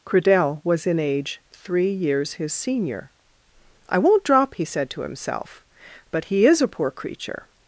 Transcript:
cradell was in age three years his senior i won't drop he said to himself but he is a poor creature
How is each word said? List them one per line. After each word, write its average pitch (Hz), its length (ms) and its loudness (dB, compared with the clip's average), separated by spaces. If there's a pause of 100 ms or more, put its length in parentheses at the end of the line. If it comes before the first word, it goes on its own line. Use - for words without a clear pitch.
cradell 170 580 2
was 170 240 0
in 170 120 0
age 143 420 -4 (100)
three 180 400 -2
years 143 420 -2
his 156 200 -6
senior 190 580 -4 (760)
i - 100 0
won't 392 260 4
drop 269 320 2
he 175 100 -4
said 143 260 -4
to 151 100 -10
himself - 640 -8 (460)
but 160 160 -4
he 196 200 4
is 320 160 6
a 247 60 2
poor 135 220 -2
creature - 580 -12 (200)